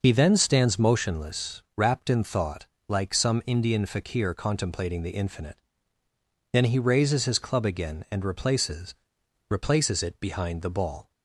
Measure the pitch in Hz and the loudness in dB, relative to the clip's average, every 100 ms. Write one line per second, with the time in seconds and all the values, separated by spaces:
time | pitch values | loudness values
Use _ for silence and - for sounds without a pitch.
0 | 127 117 160 202 - 135 123 98 113 120 | 6 6 6 4 4 4 4 4 4 4
1 | - 82 76 - - - _ - 107 135 | 0 -4 -6 -8 -10 -12 _ 0 0 0
2 | - 120 107 104 78 73 - _ - 98 | 0 0 0 -2 -2 -6 -18 _ -4 -2
3 | 95 - 120 113 - 120 117 110 98 104 | 0 0 0 0 0 0 2 0 -2 -6
4 | - 123 98 85 107 101 95 82 90 87 | -4 -2 -2 -2 -4 -2 -4 -4 -4 -4
5 | 85 98 101 - 80 - _ _ _ _ | -4 -4 -4 -6 -14 -14 _ _ _ _
6 | _ _ _ _ _ 123 123 127 123 127 | _ _ _ _ _ 2 2 2 4 4
7 | 143 143 131 117 - 127 107 92 80 80 | 4 2 0 -2 -2 -2 0 -4 -6 -8
8 | - 101 95 90 131 135 - 80 87 - | -6 -4 -4 -2 0 0 -2 -6 -12 -18
9 | _ _ _ _ _ 101 - 156 147 95 | _ _ _ _ _ -4 2 0 2 -2
10 | 87 - 101 95 87 85 90 92 87 71 | -4 -6 -6 -4 -4 -4 -4 -2 -4 -6
11 | - _ | -14 _